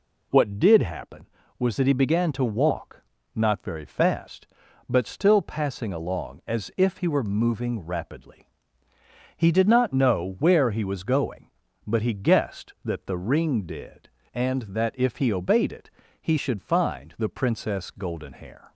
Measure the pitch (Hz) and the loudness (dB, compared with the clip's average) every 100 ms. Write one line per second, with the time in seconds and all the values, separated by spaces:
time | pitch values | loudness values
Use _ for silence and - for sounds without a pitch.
0 | _ _ _ 135 107 101 175 220 95 80 | _ _ _ 4 4 2 6 6 4 -4
1 | - 80 - _ _ _ 123 113 135 131 | -12 -18 -20 _ _ _ -2 2 2 2
2 | 131 165 175 - 123 104 147 107 - - | 2 2 0 0 -2 2 0 0 -8 -20
3 | _ _ _ - 110 104 - 80 71 - | _ _ _ -2 0 0 -4 -8 -8 0
4 | 180 151 - - - _ _ _ - 123 | 0 0 -10 -20 -20 _ _ _ -2 -2
5 | 120 - 196 214 - - 147 - 110 85 | -2 0 4 4 2 -4 -4 -4 -6 -4
6 | 85 92 65 67 - 113 - - 185 - | -4 -4 -6 -12 -6 -6 -4 0 0 0
7 | 175 143 110 104 117 110 120 117 82 87 | -2 -2 0 0 0 0 -4 -6 -4 -6
8 | - 73 - - _ _ _ _ _ _ | -6 -14 -18 -20 _ _ _ _ _ _
9 | _ - - _ 165 165 185 240 240 131 | _ -20 -20 _ 2 4 4 4 4 2
10 | 131 95 92 95 160 175 127 107 98 98 | 2 2 -2 0 2 4 2 0 -2 -4
11 | 101 135 92 - - _ _ _ - 110 | 0 0 -2 -8 -20 _ _ _ -2 -2
12 | 117 104 104 175 - - - - 110 95 | 0 -2 2 2 2 -12 -20 -10 -6 -6
13 | - 90 95 151 165 120 85 78 58 - | -4 -4 0 0 0 -2 -4 -8 -10 -18
14 | - _ _ 120 127 131 104 98 113 - | -20 _ _ -6 -2 -4 -4 -4 -4 0
15 | 127 - 131 95 90 - 87 - - _ | -2 2 0 0 2 0 0 -6 -18 _
16 | _ _ - 160 - 107 - 175 143 65 | _ _ -2 -2 0 -4 0 0 0 -4
17 | 78 - 110 - 123 113 - 98 - - | -14 -6 -6 -2 -2 -2 -2 -4 -6 -8
18 | 95 82 71 - 67 - - | -6 -6 -10 -14 -18 -18 -20